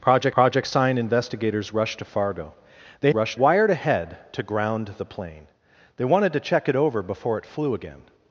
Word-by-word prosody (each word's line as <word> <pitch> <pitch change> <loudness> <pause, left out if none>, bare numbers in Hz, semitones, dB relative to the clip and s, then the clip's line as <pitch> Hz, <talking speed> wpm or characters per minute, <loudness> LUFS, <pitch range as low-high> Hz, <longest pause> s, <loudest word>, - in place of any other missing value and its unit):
Project 130 +1 +4
project 130 +1 +4
Sign 130 -1 +2
investigators 115 -3 -2
rushed 110 0 -1
to - - -10
Fargo. 100 -3 -4 0.5
They 140 - +5
rushed 110 +1 -1
wired 190 +10 +6
ahead 95 - -2
to - - -5
ground 105 0 -3
the - - -6
plane. 80 -6 -13 0.5
They 125 - -3
wanted 185 +5 +3
to 145 - -1
check 165 -2 0
it 140 - +2
over 145 -7 +1
before 105 +4 -4
it - - -15
flew 150 -3 -3
again. 70 -5 -9
120 Hz, 180 wpm, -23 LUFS, 105-140 Hz, 0.5 s, wired